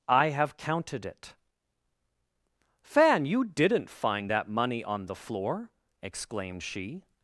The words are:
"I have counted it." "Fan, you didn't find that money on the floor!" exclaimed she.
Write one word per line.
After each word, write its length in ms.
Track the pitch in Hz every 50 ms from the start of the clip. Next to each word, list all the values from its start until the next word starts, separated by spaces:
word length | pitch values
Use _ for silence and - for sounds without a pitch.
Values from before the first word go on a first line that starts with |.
| _
"I 220 | - 123 131 151 156
have 280 | 143 143 151 147 -
counted 480 | - - 151 160 170 160 - 147 117 98
it." 300 | 92 - _ - - - _ _ _ _ _ _ _ _ _ _ _ _ _ _ _ _ _ _ _ _ _ _ _ _ _ _ _ _ _
"Fan, 440 | _ - - 285 320 320 269 175 139
you 180 | 139 196 254 262
didn't 460 | 208 165 - 156 - 247 185 - -
find 420 | - - - 113 101 101 101 101
that 180 | 107 107 -
money 360 | 98 107 113 120 123 120 117 -
on 220 | 104 104 101 95
the 100 | 90 95
floor!" 540 | - - - 117 98 95 110 160 208 240 - _ _ _ _ _ _
exclaimed 640 | - 98 - - - _ 117 104 95 92 90 90 -
she. 400 | - - 104 92 104 151 190 _ _ _ _